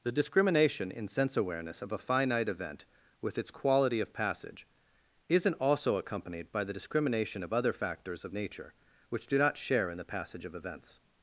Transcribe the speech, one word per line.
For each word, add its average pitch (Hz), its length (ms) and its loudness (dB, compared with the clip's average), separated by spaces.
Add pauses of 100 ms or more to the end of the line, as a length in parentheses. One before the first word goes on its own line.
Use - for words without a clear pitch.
The 120 80 0
discrimination 151 800 4
in 107 160 -6
sense 135 300 0
awareness 85 440 -2
of 101 100 -6
a 104 60 -2
finite 127 520 2
event 85 360 -6 (360)
with 107 160 -2
its 117 140 -4
quality 135 480 4
of 104 140 -4
passage - 540 -6 (640)
isn't 175 240 4
also 135 440 2
accompanied 87 540 -6
by 104 120 0
the 98 100 -4
discrimination 110 680 0
of 87 100 -4
other 120 180 2
factors 90 540 -6
of 92 80 -8
nature 98 420 -8 (360)
which - 180 -4
do 139 100 2
not 143 200 4
share 104 340 0
in 87 60 -6
the 87 80 -8
passage 90 400 -8
of 85 100 -8
events. 85 460 -12 (220)